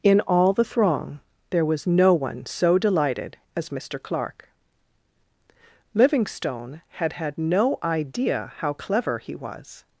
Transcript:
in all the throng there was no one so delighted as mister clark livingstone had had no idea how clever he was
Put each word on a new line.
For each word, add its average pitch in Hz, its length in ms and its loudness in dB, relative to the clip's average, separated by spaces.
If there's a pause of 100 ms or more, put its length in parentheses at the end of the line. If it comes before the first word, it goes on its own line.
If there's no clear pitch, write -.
in 202 180 6
all 180 320 4
the 233 120 2
throng 151 540 -2 (320)
there 170 140 2
was 156 200 -2
no 185 280 4
one 127 340 -2
so 175 320 2
delighted 156 580 0 (180)
as - 160 -6
mister 135 280 -8
clark - 500 -6 (1400)
livingstone 165 880 0 (120)
had 160 200 -4
had 151 240 -6
no 185 460 2
idea 156 760 -2
how 147 160 -2
clever 170 460 -2
he - 160 -10
was - 480 -14 (160)